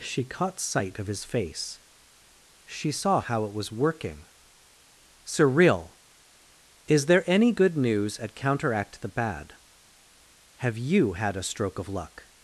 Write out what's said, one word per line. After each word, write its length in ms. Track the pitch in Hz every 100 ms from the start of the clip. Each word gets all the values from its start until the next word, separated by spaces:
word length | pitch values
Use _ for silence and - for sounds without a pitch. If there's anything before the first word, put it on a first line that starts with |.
She 220 | - -
caught 360 | - - 190 -
sight 400 | - 147 98 98
of 80 | 101
his 160 | 101
face. 560 | - 123 85 - - - - _ - _ _ _ _ -
She 260 | - - 156
saw 300 | 135 196 175
how 260 | - 117
it 80 | 107
was 180 | 107 101
working. 540 | 110 151 160 92 76 - - - - - - - - - -
"Cyril, 720 | - - 143 131 175 95 80 - _ _ _ _ _ - _ - -
is 180 | 151
there 240 | 143 175 175
any 220 | 190 240
good 260 | 196 190 160
news 420 | 123 107 104 -
at 160 | 113 -
counteract 680 | 139 139 147 107 101 -
the 60 | 104
bad? 480 | 131 117 78 73 - - _ _ _ _ _ _ _ _ -
Have 200 | 123 110
you 360 | 127 196 120
had 240 | 87 107
a 80 | 95
stroke 360 | - - 101 -
of 100 | 92
luck?" 380 | 98 80 - - _